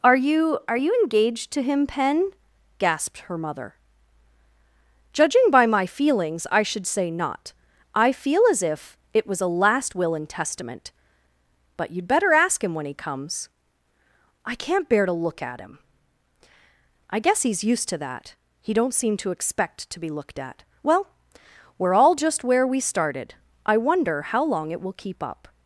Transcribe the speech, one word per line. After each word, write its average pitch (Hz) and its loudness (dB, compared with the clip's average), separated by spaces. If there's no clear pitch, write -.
"Are 254 8
you 302 2
are 233 -2
you 320 2
engaged 226 0
to 285 -2
him, 285 0
Pen?" 294 0
gasped - -2
her 175 -8
mother. 143 -8
"Judging 381 4
by 254 6
my 202 2
feelings, 180 0
I 214 4
should 202 -6
say 180 -4
not. 165 -6
I 240 4
feel 311 0
as 226 2
if 151 -6
it 220 2
was 190 -4
a 185 0
last 202 0
will 165 0
and 151 -8
testament. - -10
But 170 -6
you'd 175 -8
better 330 2
ask 320 2
him 175 -4
when 151 -6
he 143 -8
comes." 143 -10
"I 240 -8
can't 349 -2
bear 208 4
to 180 0
look 165 -4
at 123 -10
him." 92 -20
"I 214 -4
guess 339 0
he's 214 -2
used 226 0
to 165 -6
that. 131 -12
He 214 -6
don't 233 0
seem 214 0
to 185 -4
expect - -6
to 170 -12
be 165 -8
looked 147 -10
at. 131 -12
Well! 359 2
we're 185 0
all 285 8
just 302 -2
where 254 2
we 262 0
started. 147 -4
I 214 2
wonder 226 0
how 240 -2
long 165 -2
it 165 -8
will 185 -8
keep - -10
up." - -12